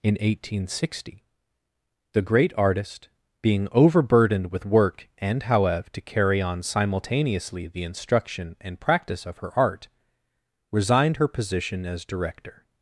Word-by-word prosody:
In 105 -1 +2
eighteen 105 -2 -2
sixty, 95 - -6 0.9
the 105 - +2
great 115 - +3
artist, 100 -1 -1 0.3
being 100 -3 +2
overburdened 120 - +5
with 90 +1 -7
work 100 -3 +3
and 110 +7 -2
howev 95 -8 +1
to - - -11
carry 100 -2 +1
on 90 -1 -4
simultaneously 100 - -2
the 90 +2 -9
instruction 90 -1 -3
and 90 -2 -12
practice - - -1
of - - -11
her - - -10
art, - - +1 0.8
resigned 125 +9 +3
her 150 - +2
position 95 -5 -4
as 90 -1 -8
director. 90 -3 -8
100 Hz, 130 wpm, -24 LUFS, 90-110 Hz, 0.9 s, overburdened